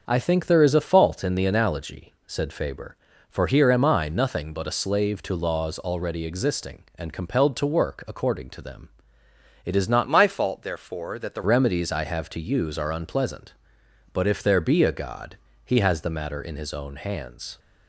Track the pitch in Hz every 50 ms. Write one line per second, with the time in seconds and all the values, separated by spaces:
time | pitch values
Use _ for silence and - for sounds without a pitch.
0 | _ - 120 127 - - 175 185 175 - 175 160 151 139 131 151 - - - 190
1 | 180 185 - - - 92 92 92 95 95 98 110 113 - 78 73 - - - -
2 | - - _ _ _ - - - 82 76 - - 80 73 67 67 - - - _
3 | _ _ _ _ _ _ _ - 92 85 135 147 147 123 127 123 131 156 143 87
4 | 78 76 80 98 131 131 - 80 73 78 78 82 80 78 - - - 95 101 101
5 | 104 101 104 - - - 95 85 82 85 82 80 80 80 80 - - 90 90 87
6 | 85 87 82 82 82 82 85 95 113 143 - - - 69 - - - _ _ -
7 | 82 78 - - 90 - - 123 139 147 131 - 143 147 151 165 107 71 - -
8 | - - - - - 131 107 - 67 - - - 62 64 62 55 - - _ _
9 | _ _ _ _ _ _ _ _ _ - _ _ _ 101 92 98 95 98 120 120
10 | - 117 151 175 208 190 - - 110 95 90 - - 95 87 82 - - - 87
11 | 85 87 107 117 113 104 - 107 92 98 117 131 135 113 90 87 85 80 - 78
12 | 78 - 85 80 80 - - - 80 90 135 127 87 78 78 80 76 76 80 82
13 | 82 - - 135 135 92 - - - - - _ _ _ _ _ _ _ _ _
14 | _ _ _ 92 92 101 104 - - 107 98 92 80 - 147 180 147 82 76 -
15 | 73 65 53 50 55 - - - _ _ _ _ _ - 127 117 101 95 87 80
16 | - 87 80 78 76 73 73 71 67 80 80 71 76 73 - 73 71 71 69 71
17 | - 101 104 80 65 62 60 - - - - _ _ _ _ _ _